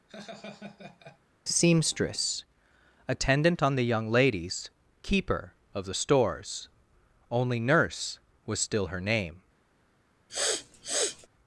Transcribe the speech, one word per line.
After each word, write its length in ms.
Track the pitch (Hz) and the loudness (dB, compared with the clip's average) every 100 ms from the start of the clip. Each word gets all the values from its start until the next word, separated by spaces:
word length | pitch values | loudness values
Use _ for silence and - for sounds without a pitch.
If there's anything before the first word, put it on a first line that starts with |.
| _ 208 220 208 208 - 208 - - _ - _ _ _ - | _ -18 -16 -16 -16 -16 -18 -18 -20 _ -20 _ _ _ 0
Seamstress, 920 | - 170 165 156 - - - - - - _ _ _ _ _ - | 4 6 6 4 0 -2 -2 -4 -6 -12 _ _ _ _ _ -6
attendant 560 | 127 - 139 160 175 | -2 2 4 4 4
on 120 | 139 | 2
the 100 | 135 | 2
young 240 | 120 113 110 | 2 0 2
ladies, 600 | 117 135 98 85 - - _ _ _ | 4 4 2 -6 -10 -12 _ _ _
keeper 520 | - 196 180 90 87 _ _ | 0 0 2 -4 -4 _ _
of 120 | 101 | -10
the 80 | 95 | -6
stores; 760 | 92 - 139 107 76 101 - - _ _ _ _ _ _ | -6 2 4 4 -2 -10 -12 -14 _ _ _ _ _ _
only 260 | 120 123 120 | -2 0 -2
"Nurse" 600 | 117 160 98 - - - _ _ | 2 2 2 -4 -10 -12 _ _
was 140 | - 110 | -6 -4
still 280 | - 110 92 | -2 -2 -4
her 120 | 90 | -4
name. 440 | 95 113 87 85 _ _ _ _ _ _ _ _ _ - 539 453 - - - 605 453 - - _ | -2 -2 -2 -12 _ _ _ _ _ _ _ _ _ -6 -4 -4 -10 -20 -8 -4 -4 -6 -20 _